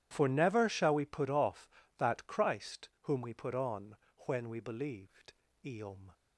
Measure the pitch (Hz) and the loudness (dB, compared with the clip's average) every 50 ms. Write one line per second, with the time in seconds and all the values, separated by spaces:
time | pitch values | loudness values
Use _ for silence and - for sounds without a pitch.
0 | _ _ - - 147 135 131 143 165 196 185 233 233 208 - - 185 156 147 147 | _ _ 2 2 4 4 6 4 4 6 6 4 2 2 2 2 4 4 4 4
1 | 143 - - - 143 135 143 147 135 101 - - - _ _ - _ _ _ - | 0 -2 -2 -2 -2 2 2 2 2 2 0 -6 -20 _ _ -20 _ _ _ 0
2 | 139 120 113 - - - - - 214 208 131 101 - - - - - - _ _ | 0 0 0 0 -6 -6 0 0 2 2 0 -4 -8 -14 -14 -16 -18 -20 _ _
3 | _ - 147 127 123 120 110 - - 131 120 127 135 123 110 98 101 107 110 _ | _ -2 -2 -2 -2 -8 -10 -8 -6 -4 -2 -2 -2 -2 -4 -6 -8 -14 -18 _
4 | _ _ _ _ - - 139 123 120 113 113 117 107 127 113 117 143 151 127 98 | _ _ _ _ -6 -4 -4 -2 -4 -6 -8 -8 -8 -8 -6 -6 -6 -6 -6 -10
5 | 95 - _ - - - _ _ _ _ _ _ - 143 123 107 107 101 98 98 | -14 -18 _ -20 -20 -20 _ _ _ _ _ _ -12 -12 -10 -8 -10 -10 -10 -12
6 | 95 95 - _ _ _ _ | -18 -20 -20 _ _ _ _